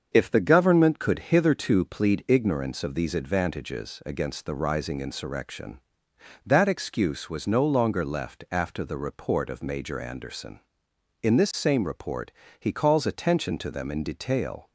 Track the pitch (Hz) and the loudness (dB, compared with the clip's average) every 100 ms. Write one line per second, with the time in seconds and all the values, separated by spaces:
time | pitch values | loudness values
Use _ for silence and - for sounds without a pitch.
0 | _ 117 - 113 92 165 185 170 160 151 | _ 4 6 2 6 6 8 6 6 4
1 | - - - 170 160 143 - 98 85 - | -2 -2 2 4 4 2 2 2 2 0
2 | 104 101 - 127 107 73 67 64 78 69 | 2 2 2 2 2 0 -4 -6 -6 -2
3 | 82 82 67 95 90 78 67 62 53 - | -2 -4 -2 0 0 -4 -8 -10 -10 -12
4 | - 73 73 - - 71 76 78 73 69 | -10 -4 -4 -4 -8 -4 -2 -2 -4 -6
5 | 67 - 73 67 62 - 53 - _ _ | -6 -8 -8 -8 -10 -14 -14 -14 _ _
6 | _ _ - - - 147 196 180 - - | _ _ -20 -20 2 4 4 -2 -4 0
7 | 90 69 - 78 98 113 151 135 113 92 | 0 0 -8 -6 0 0 2 2 2 0
8 | 73 73 64 - - 90 87 - 73 71 | -2 -4 -8 -14 -4 -2 -2 -6 -6 -6
9 | 71 - - 85 65 64 69 69 67 69 | -8 -8 -2 -2 -2 -6 -6 -6 -6 -8
10 | 62 64 60 - 55 52 _ _ _ _ | -8 -10 -12 -12 -14 -18 _ _ _ _
11 | _ _ 113 120 208 - 156 135 85 65 | _ _ 2 4 4 0 0 2 0 -4
12 | - 64 57 _ - _ 110 - 151 151 | -6 -6 -8 _ -20 _ -6 0 2 2
13 | 120 - - 175 - 85 80 67 67 73 | 0 -2 0 0 0 -4 -6 -6 -4 -4
14 | 76 76 - 131 65 50 - | -4 -6 -2 -2 -2 -8 -14